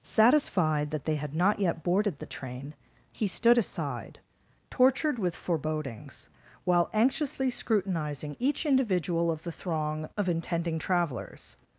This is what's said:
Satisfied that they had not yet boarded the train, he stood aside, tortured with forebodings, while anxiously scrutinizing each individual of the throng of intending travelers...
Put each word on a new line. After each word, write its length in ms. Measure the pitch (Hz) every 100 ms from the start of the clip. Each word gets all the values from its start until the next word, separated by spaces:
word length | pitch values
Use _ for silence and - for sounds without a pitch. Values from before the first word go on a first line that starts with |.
Satisfied 840 | - - 220 294 - - 156 151 147
that 160 | 151
they 80 | -
had 220 | 151 143
not 240 | 156 180 -
yet 240 | 190 160
boarded 340 | 175 185 208 -
the 80 |
train, 480 | - - 127 127 143 - _ _ _
he 160 | - 202
stood 300 | - 233 240
aside, 600 | - - 147 120 - - _ _ _ _ _
tortured 480 | - 254 262 302 240
with 160 | 180
forebodings, 920 | - - 165 156 156 143 107 135 - - _ - -
while 260 | - 175 170
anxiously 600 | 208 254 - 294 - 269
scrutinizing 840 | - - 220 196 170 151 147 147 -
each 260 | 254 -
individual 640 | 302 269 220 185 175 170 170
of 140 | 160
the 80 | 175
throng 580 | - 185 160 151 156 156 -
of 100 | 180
intending 520 | 165 - 170 165 160
travelers... 800 | - 180 165 117 98 - - - _